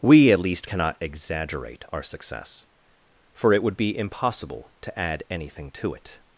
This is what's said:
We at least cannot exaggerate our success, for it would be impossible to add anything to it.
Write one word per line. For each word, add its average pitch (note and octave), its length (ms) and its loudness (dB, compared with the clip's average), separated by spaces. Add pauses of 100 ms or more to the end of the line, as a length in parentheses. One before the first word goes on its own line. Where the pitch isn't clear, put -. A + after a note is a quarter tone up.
We C#3 300 8
at F#2+ 80 6
least F2+ 280 -2
cannot E2 360 -2
exaggerate D2+ 880 -8
our D2 120 -8
success, - 640 -12 (680)
for A2 200 4
it G2+ 100 4
would G#2 120 0
be G#2 220 -2
impossible - 760 -6 (120)
to - 140 -12
add E2 320 -6
anything D2+ 440 -10
to F2 200 -6
it. - 280 -18 (160)